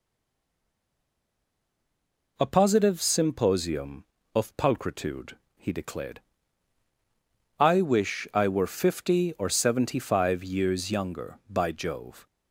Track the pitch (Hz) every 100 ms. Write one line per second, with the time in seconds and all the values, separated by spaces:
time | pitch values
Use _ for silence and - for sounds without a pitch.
0 | _ _ _ _ _ _ _ _ _ _
1 | _ _ _ _ _ _ _ _ _ _
2 | _ _ _ _ 135 185 196 214 202 175
3 | - - 160 - 104 95 85 73 69 69
4 | _ _ _ 110 - - 139 - 90 -
5 | 80 67 - - _ _ - 82 - 82
6 | 67 - _ _ _ _ _ _ _ _
7 | _ _ _ _ _ _ 151 185 170 117
8 | 98 - - 104 101 98 90 - 185 -
9 | - 180 175 - 92 - 123 120 120 131
10 | - 101 90 90 92 95 92 92 92 104
11 | 95 80 58 - _ 98 85 80 90 67
12 | 62 - _ _ _